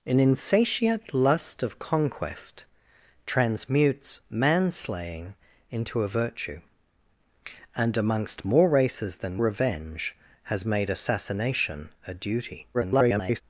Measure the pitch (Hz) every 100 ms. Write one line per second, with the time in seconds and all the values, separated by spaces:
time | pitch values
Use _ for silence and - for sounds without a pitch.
0 | - 131 135 135 - 202 233 - 226 226
1 | - 131 131 165 - - 120 - - 160
2 | 147 - 76 - - - - _ _ _
3 | _ _ - 131 117 110 - 139 147 135
4 | - - _ 113 135 170 185 - - 92
5 | 87 82 90 101 _ _ _ 113 113 120
6 | 104 110 120 - - - _ _ _ _
7 | _ _ _ _ - - - - 117 113
8 | 107 110 104 - 95 131 180 143 127 -
9 | 98 - 95 92 117 101 127 80 80 80
10 | - - _ _ - 101 107 104 98 92
11 | - 107 - 101 120 127 - 73 78 _
12 | - 90 101 113 - - - 120 95 131
13 | 123 101 92 117